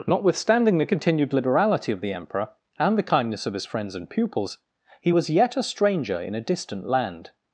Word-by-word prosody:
Notwithstanding 195 Hz, +4 st, +4 dB
the 150 Hz, -, +2 dB
continued 150 Hz, -4 st, +1 dB
liberality 135 Hz, -, +2 dB
of 100 Hz, -5 st, -5 dB
the 100 Hz, -1 st, -3 dB
Emperor, 90 Hz, -4 st, -5 dB, 0.3 s
and 205 Hz, +3 st, +3 dB
the 200 Hz, -, +2 dB
kindness 125 Hz, -, 0 dB
of -, -, -3 dB
his 100 Hz, -, -5 dB
friends 105 Hz, -4 st, -6 dB
and 90 Hz, -, -10 dB
pupils, 225 Hz, -1 st, -3 dB, 0.4 s
he 175 Hz, -, +1 dB
was 170 Hz, -2 st, +3 dB
yet 240 Hz, -, +4 dB
a 260 Hz, -, 0 dB
stranger 200 Hz, -11 st, 0 dB
in 105 Hz, -, -7 dB
a 110 Hz, -, -3 dB
distant 115 Hz, -, -5 dB
land. 115 Hz, -10 st, -2 dB
155 Hz, 190 wpm, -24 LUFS, -, 0.4 s, Notwithstanding